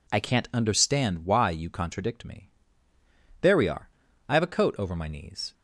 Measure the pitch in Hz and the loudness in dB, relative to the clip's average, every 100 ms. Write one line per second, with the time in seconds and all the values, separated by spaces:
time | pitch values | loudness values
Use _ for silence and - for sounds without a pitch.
0 | _ 104 - 123 - 123 110 98 - 143 | _ -4 0 0 0 -2 0 2 2 2
1 | 123 85 85 110 107 80 82 - 87 - | 0 -2 0 2 2 -2 -6 -6 -6 -4
2 | 104 - - - - _ _ _ _ _ | -6 -8 -16 -16 -20 _ _ _ _ _
3 | _ _ _ - 175 190 95 71 - _ | _ _ _ 2 4 6 4 0 -10 _
4 | _ _ - 147 175 - 196 - 95 85 | _ _ 0 2 2 0 0 0 -4 -4
5 | 78 73 69 - - _ | -6 -8 -12 -12 -14 _